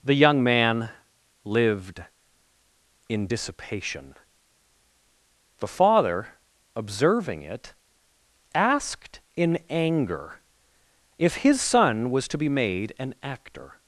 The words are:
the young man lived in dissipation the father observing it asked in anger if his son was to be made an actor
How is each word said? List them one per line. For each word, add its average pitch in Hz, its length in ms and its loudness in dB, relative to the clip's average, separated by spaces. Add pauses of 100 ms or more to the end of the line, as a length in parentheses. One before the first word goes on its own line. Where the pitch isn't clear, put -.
the 143 120 2
young 143 280 6
man 117 460 2 (540)
lived 104 580 -2 (1040)
in 107 200 -4
dissipation 95 920 -8 (1400)
the 101 100 -6
father 156 640 2 (440)
observing 110 680 -2
it 85 320 -14 (840)
asked 247 640 -2 (160)
in 170 240 0 (100)
anger 143 720 -2 (760)
if 165 200 2
his 277 260 2
son 123 500 2
was 131 160 -2
to - 100 -6
be 151 120 -2
made 110 500 0
an 131 240 -8
actor 135 640 -14